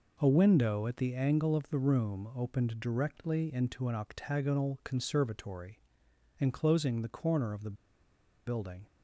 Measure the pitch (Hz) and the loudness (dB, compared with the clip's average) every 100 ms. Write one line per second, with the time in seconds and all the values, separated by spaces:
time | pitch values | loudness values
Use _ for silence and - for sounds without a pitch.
0 | _ _ 143 143 202 175 117 104 110 - | _ _ 4 6 8 6 4 0 -4 -2
1 | 127 123 135 151 156 156 139 147 135 131 | -4 0 0 2 2 -2 -2 0 2 2
2 | 107 98 104 127 123 123 120 113 120 117 | 2 -4 -8 -6 -4 0 0 -2 -2 -2
3 | 147 - 165 160 160 127 123 - 127 113 | -2 -4 -4 -2 -2 -2 -2 -2 -4 -4
4 | 107 - - 143 139 143 139 135 - 127 | -6 -12 -4 -2 0 0 0 -4 -4 -4
5 | - 147 127 107 107 92 90 107 _ _ | 0 0 0 -4 -10 -10 -12 -18 _ _
6 | _ _ _ _ 135 - 156 165 147 117 | _ _ _ _ -2 0 2 2 2 -2
7 | 113 - 160 160 117 104 107 98 _ _ | -4 -4 0 0 0 -4 -8 -10 _ _
8 | _ _ _ _ - 117 92 90 101 _ | _ _ _ _ -6 -6 -6 -12 -18 _